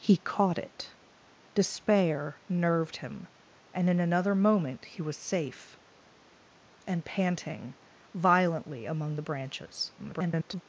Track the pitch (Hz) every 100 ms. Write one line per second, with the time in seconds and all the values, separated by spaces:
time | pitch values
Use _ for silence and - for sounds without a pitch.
0 | - 190 - - 196 165 - - - -
1 | - - - - - - 196 - - 202
2 | 175 147 151 - - 175 170 170 160 -
3 | 135 69 - - - - - - 180 175
4 | 170 175 190 196 208 214 143 127 - -
5 | 156 143 - 185 139 - - - - -
6 | - - - - - - - - - 175
7 | - - 180 175 - - 113 - - -
8 | - 185 180 180 180 160 147 135 110 156
9 | 151 151 151 139 135 - - - - -
10 | 139 - 175 165 - 180